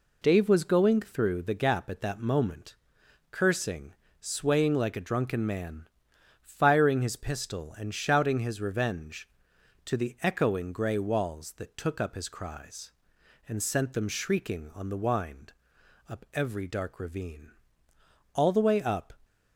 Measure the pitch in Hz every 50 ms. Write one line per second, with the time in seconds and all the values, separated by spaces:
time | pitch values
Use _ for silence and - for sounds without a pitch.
0 | _ _ _ _ - 147 165 208 202 208 202 175 156 - 180 175 190 214 226 220
1 | - - - - 117 98 90 87 87 101 107 92 135 135 123 87 - - 92 -
2 | - 101 98 104 113 117 131 147 127 92 78 76 - - - _ _ _ _ _
3 | _ _ _ _ _ _ - - 190 185 175 - - - 87 76 69 73 - _
4 | _ _ _ _ - - - - - 139 147 151 151 151 151 135 117 107 - 107
5 | 90 - 117 123 127 123 - 117 110 107 101 95 90 82 78 80 78 _ _ _
6 | _ _ _ _ _ _ _ _ _ - - - 151 143 143 151 151 143 135 131
7 | 127 117 - - - - 147 127 - - - 90 78 78 - - 107 107 104 -
8 | - - 143 147 147 139 135 127 117 120 110 101 104 101 95 120 123 120 98 82
9 | 78 78 80 - - _ _ _ _ _ _ _ _ _ _ _ _ - 139 117
10 | 120 120 - _ - 185 190 - 151 113 98 92 87 90 87 107 110 110 110 104
11 | 98 101 113 110 98 87 78 78 78 - - - 95 - _ - - 160 151 -
12 | 117 95 - 98 87 - - - 92 85 76 73 69 - - - - - _ _
13 | _ _ _ _ _ _ _ _ _ - 117 107 - - - 139 135 131 131 120
14 | 110 101 - - - - 196 190 - - 98 82 76 76 - 98 95 98 101 98
15 | 104 120 123 107 87 78 69 67 73 - _ _ _ _ _ _ _ _ _ _
16 | _ - 117 - - _ - 147 143 127 104 104 98 90 - 101 92 90 - -
17 | 92 85 82 98 92 85 78 73 78 76 _ _ _ _ _ _ _ _ _ _
18 | _ _ _ _ _ _ _ - 147 175 185 214 214 220 214 208 - 123 104 92
19 | - _ - _ _ _ _ _ _ _ _